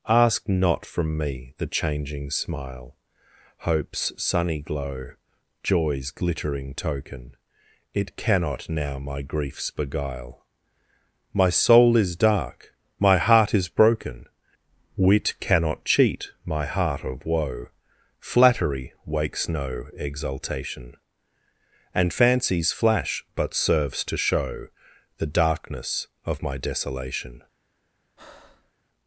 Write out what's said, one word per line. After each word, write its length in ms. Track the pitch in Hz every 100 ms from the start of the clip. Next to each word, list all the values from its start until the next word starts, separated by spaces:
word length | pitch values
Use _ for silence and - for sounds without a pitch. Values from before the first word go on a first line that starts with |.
| -
"Ask 420 | 117 117 - -
not 360 | 92 90 78
from 320 | - - 80 78
me 360 | 73 65 64 -
the 100 | 80
changing 640 | - 80 73 71 73 71
smile, 680 | - - 73 67 64 62 _ _ _ _ _ _ _
Hope's 520 | - 80 - - - -
sunny 420 | - 90 87 78
glow, 520 | 71 73 69 65 64 - _ _ _ _
Joy's 480 | - 90 78 69 67
glittering 640 | - 87 82 76 69 69
token; 640 | 67 82 69 - 65 62 - _ _ _ _ _
It 220 | 101 98
cannot 520 | - - 95 82 67 -
now 300 | 78 71 67
my 240 | 69 69
griefs 480 | 69 78 71 - -
beguile 760 | - 71 76 69 64 62 - _ _ _ _ _ _ _ _ _
My 180 | 101 92
soul 440 | - - 120 120
is 200 | 117 95
dark, 580 | 87 107 104 64 - - _ _ _
my 220 | 101 92
heart 340 | 113 113 104
is 160 | 101 87
broken! 560 | - 110 117 - 57 62 _ _ _ _ _ _ -
"Wit 380 | 95 104 - -
cannot 460 | - 87 80 -
cheat 460 | - - 120 73 - _
my 200 | - 78
heart 400 | 73 98 85 69
of 180 | - 65
woe, 440 | 80 80 73 62 60 _ _ _ _ _
Flattery 760 | - 120 127 - 80 67 65 _
wakes 420 | - 76 78 - -
no 380 | 80 67 62 69
exultation; 1000 | - 73 69 71 67 - 69 67 - 62 - _ _ _ _ _ _ _ _ _
And 180 | 92 90
Fancy's 600 | - 123 127 - 90 82
flash 540 | - 113 107 69 - _
but 180 | - 73
serves 520 | - - 80 71 -
to 100 | -
show 520 | 80 - 82 67 58 57 _ - _ _ _
The 100 | 76
darkness 800 | 87 80 80 - 67 - - - _
of 220 | - 76
my 120 | 76 67
desolation! 840 | 71 67 - 65 65 - 64 62 _ _ _ _ _ _ _ _ - - - _ _ _ _ _